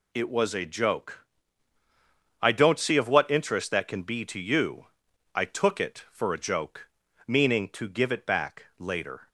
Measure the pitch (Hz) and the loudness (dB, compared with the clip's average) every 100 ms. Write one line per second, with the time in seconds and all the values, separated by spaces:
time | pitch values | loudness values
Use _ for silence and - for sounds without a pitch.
0 | _ 120 113 117 110 98 87 87 113 85 | _ -6 -2 0 0 -2 -6 -2 0 0
1 | - - _ _ _ _ _ _ _ _ | -6 -18 _ _ _ _ _ _ _ _
2 | _ _ _ _ 113 113 151 151 - 151 | _ _ _ _ 0 6 4 4 2 0
3 | 120 143 139 147 - 104 - 101 95 98 | 6 4 6 0 0 -4 0 -2 -2 -8
4 | 90 117 107 95 92 156 92 64 - _ | -6 -8 -6 -8 -2 0 0 -6 -20 _
5 | _ _ _ 95 95 - 196 185 90 - | _ _ _ -4 -4 0 0 2 -6 -6
6 | - - 104 80 - 90 76 - - _ | -20 -4 -4 -2 -2 -4 -4 -14 -20 _
7 | _ _ - 131 139 117 95 - 110 92 | _ _ -2 2 4 2 -2 -8 -8 -2
8 | 127 123 - 92 71 - - _ 90 87 | 0 0 0 -2 -2 -12 -20 _ -6 -6
9 | 71 65 - | -6 -14 -16